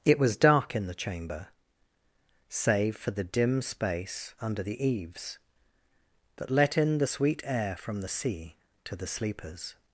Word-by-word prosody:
It 150 -1 +7
was 125 -6 +3
dark 150 0 +6
in 105 -4 -2
the 90 - -8
chamber, 85 -2 -7 1.0
save 105 +1 +2
for - - -4
the 100 -1 -4
dim 120 +8 +1
space 95 -8 -4
under 110 -3 -3
the 105 +6 -6
eaves 100 -11 -3 1.0
that - - -8
let 145 +4 +4
in 155 -1 +4
the 140 - +3
sweet 140 +3 +1
air 105 -8 -2
from 105 +1 -6
the 95 - -7
sea 85 - -4 0.3
to - - -9
the - - -8
sleepers. 90 -6 -6
110 Hz, 155 wpm, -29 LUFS, 95-135 Hz, 1.0 s, It